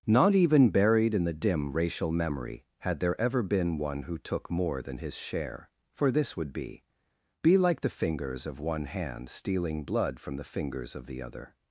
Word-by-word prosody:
Not 125 - +7
even 155 - +7
buried 110 +4 +5
in 95 -5 +2
the 85 - -1
dim 75 -5 -1
racial 80 0 -1
memory 80 -6 -3
had - - -3
there 90 -1 0
ever 125 +1 +2
been 90 -4 0
one 70 -1 -4
who 85 -1 -6
took - - -5
more 85 -6 -1
than - - -8
his - - -7
share, - - -6 0.2
for 140 - +2
this 145 0 +1
would 80 -5 -5
be - - -8 0.6
be 165 +4 +8
like 180 -3 +4
the 135 - +1
fingers 70 - -3
of 70 -2 -8
one 80 0 -3
hand 65 -2 -6
stealing 85 -4 -3
blood - - -1
from 70 -2 -7
the 70 - -10
fingers 65 -4 -5
of - - -10
the 65 -1 -9
other. - - -11
85 Hz, 195 wpm, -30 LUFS, 75-110 Hz, 0.6 s, be